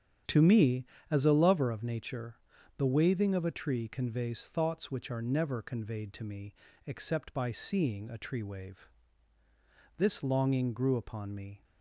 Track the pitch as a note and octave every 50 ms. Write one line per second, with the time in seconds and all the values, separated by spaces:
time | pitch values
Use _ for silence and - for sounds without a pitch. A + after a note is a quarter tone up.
0 | _ _ _ _ _ - - D3+ D#3 F3 G#3+ A#3 D#3+ B2+ B2+ B2+ B2 _ - -
1 | _ _ D#3+ C#3+ C3 D3+ D3 D3+ E3 F3+ G3 D#3+ C3+ A#2+ A2+ G#2 A#2 A#2+ A#2 A2+
2 | - - - A#2 A2+ A#2 A#2 _ _ _ _ - - - _ - C#3 C3 B2+ D3+
3 | D#3+ F3+ F#3+ F3 G#3 G3+ F#3+ F3+ D#3+ E3+ - - - D3+ C3 A#2+ A#2 A2+ - -
4 | B2+ A#2+ A2 B2 A#2+ A#2 A#2+ - - - - E3+ D#3+ D#3+ E3 - - - C#3 A#2+
5 | - - B2 A#2 A#2 A#2+ C3 D3+ E3 C#3 C3 A2+ - - B2+ A#2 A2 G#2 A2+ G#2+
6 | G#2+ G2+ - - A2+ G#2 G2+ G2+ G2+ G#2 _ _ - - _ _ _ - C3 -
7 | - - E3 D#3 - - _ C#3 B2 B2 A2+ - - - - G3 E3+ B2 G#2 G2
8 | G#2 A#2 B2 G#2+ - - C#3 A#2+ G#2+ G2+ G2+ F#2+ F#2+ F#2+ F#2+ _ - _ _ _
9 | _ _ _ _ _ _ _ _ _ _ _ _ _ _ _ _ _ _ _ -
10 | F3+ G#3+ - - - C3+ C3 C3+ C3+ C3+ C3+ C3 B2+ B2 A2+ A2+ B2+ C3+ C3 A#2
11 | - - - A2 G2+ G2+ G2+ G2+ G2 G2 G2+ - _ _ _ _